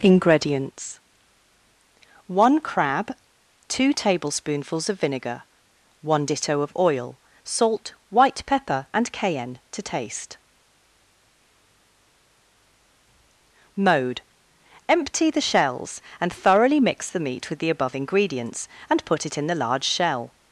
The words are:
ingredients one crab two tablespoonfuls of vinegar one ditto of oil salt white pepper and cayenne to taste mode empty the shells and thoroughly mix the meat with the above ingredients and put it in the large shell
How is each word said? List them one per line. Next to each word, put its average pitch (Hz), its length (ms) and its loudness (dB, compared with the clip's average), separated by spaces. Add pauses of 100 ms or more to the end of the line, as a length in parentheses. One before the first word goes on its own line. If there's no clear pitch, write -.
ingredients 156 960 4 (1300)
one 226 340 4
crab 160 560 -2 (520)
two 269 260 2
tablespoonfuls 156 960 -2
of 196 100 -6
vinegar 131 440 -4 (580)
one 151 240 2
ditto 143 380 -2
of 147 160 -4
oil 131 420 0 (220)
salt - 520 -2 (160)
white - 360 4
pepper 151 480 -2
and 233 180 -2
cayenne 127 460 -4 (140)
to 208 100 -10
taste - 560 -10 (3500)
mode 151 460 2 (680)
empty 320 440 2
the 202 80 0
shells - 600 -2 (200)
and 175 120 -2
thoroughly 226 460 4
mix - 320 0
the 185 100 -6
meat 131 300 -6
with 156 80 -6
the 160 120 -2
above 135 260 -2
ingredients 139 720 -2 (200)
and 311 160 0
put 160 220 -2
it 151 100 -8
in 147 120 -2
the 170 80 -2
large 127 280 -2
shell 139 480 -2 (200)